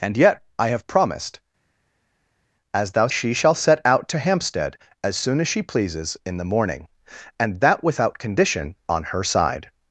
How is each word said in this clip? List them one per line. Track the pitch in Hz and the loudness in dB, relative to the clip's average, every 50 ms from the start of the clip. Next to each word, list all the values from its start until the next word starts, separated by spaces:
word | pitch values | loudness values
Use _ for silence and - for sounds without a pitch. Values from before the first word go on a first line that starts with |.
| 95 | -4
And | 101 104 | -4 2
yet | 117 165 202 - - _ _ _ | 4 4 4 4 0 _ _ _
I | - 113 113 | -4 -2 -2
have | 120 113 _ | -2 -4 _
promised, | - - 190 185 107 73 - - - - - _ _ _ _ _ _ _ _ _ _ _ _ _ _ _ _ _ _ _ _ _ _ _ _ _ _ - | 0 0 0 2 2 -2 -8 -10 -14 -14 -18 _ _ _ _ _ _ _ _ _ _ _ _ _ _ _ _ _ _ _ _ _ _ _ _ _ _ -2
as | 98 104 95 | -2 -2 0
thou | - 113 110 123 | 2 2 2 2
she | - - - 117 120 | 0 -2 -2 -2 -2
shall | - - 156 170 | 4 4 4 2
set | - - - 156 - _ | 4 4 4 4 4 _
out | 123 127 127 - - | 2 2 2 0 -4
to | - 156 | -6 -2
Hampstead | 131 180 190 175 - - - 90 76 69 - _ - _ _ _ - | 0 0 0 0 -2 -4 -4 -4 -4 -4 -6 _ -20 _ _ _ -4
as | 101 95 | -4 -4
soon | - - 127 135 151 | -2 -2 0 0 0
as | 165 - | 0 -2
she | - 214 | -4 -6
pleases | 190 - - 123 104 92 80 80 80 - - - _ | -6 -2 0 0 0 0 -4 -6 -8 -8 -10 -10 _
in | 92 90 | -8 -6
the | 90 87 | -6 -4
morning, | 90 104 113 110 92 71 65 - _ _ _ _ - - - - - _ - | -2 0 0 0 0 -2 -8 -12 _ _ _ _ -20 -20 -20 -20 -20 _ -2
and | 117 107 95 92 | -2 -2 0 2
that | 135 151 185 - - | 2 2 2 2 0
without | 170 139 - 120 110 - | -2 0 2 0 -2 -2
condition | - - 110 101 117 127 - - 87 73 76 92 _ _ | -4 -8 -4 0 2 2 2 0 -4 -6 -8 -10 _ _
on | - 85 82 80 | -2 -2 -2 -2
her | - - 92 92 | -4 -6 -4 -4
side. | - - 98 85 67 62 71 - - _ _ _ _ | 0 2 2 2 2 0 -6 -12 -18 _ _ _ _